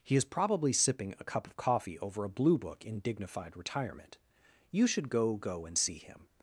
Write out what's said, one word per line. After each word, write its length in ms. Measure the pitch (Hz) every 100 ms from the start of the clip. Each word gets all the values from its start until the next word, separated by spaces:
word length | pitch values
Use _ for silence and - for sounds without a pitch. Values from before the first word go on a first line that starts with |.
He 120 | -
is 100 | 135
probably 480 | 131 - 202 196 147
sipping 400 | 120 - - 98
a 100 | -
cup 220 | - 113
of 120 | - -
coffee 420 | - 120 - 80
over 240 | 98 98
a 60 | 101
blue 280 | 98 143 156
book 260 | 92 76
in 160 | 101 110
dignified 580 | 120 101 92 - 85 87
retirement. 600 | - 143 117 - - - _ _ _ _ _
You 160 | 180 240
should 220 | - 139
go 260 | 117 113
go 300 | 107 101 87
and 120 | 82 87
see 200 | - 85
him." 320 | - - 76 _